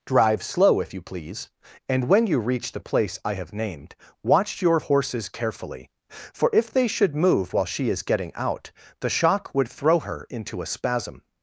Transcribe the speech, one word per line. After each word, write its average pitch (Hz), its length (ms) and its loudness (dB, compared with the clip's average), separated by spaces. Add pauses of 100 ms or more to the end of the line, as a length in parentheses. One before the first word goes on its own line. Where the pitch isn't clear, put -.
Drive 110 340 4
slow, 175 380 4
if 90 160 -6
you 95 80 -8
please, 87 480 -10 (400)
and 131 180 0
when 214 180 4
you 165 140 2
reach 120 320 -2
the - 80 -8
place 110 460 -2
I 107 80 -2
have 92 180 -6
named, 95 460 -8 (260)
watch 160 380 2
your 165 180 4
horses 135 480 0
carefully, 80 640 -8 (160)
for - 460 -2
if 226 180 2
they 254 160 2
should 175 300 0
move 151 340 2
while 98 160 0
she 131 220 -2
is 95 120 -2
getting 95 340 -2
out, - 360 -6 (300)
the 123 80 -2
shock 180 440 0
would 135 140 2
throw 156 320 2
her 87 300 -6
into 107 320 -6
a 82 60 -4
spasm.' 123 580 -4 (180)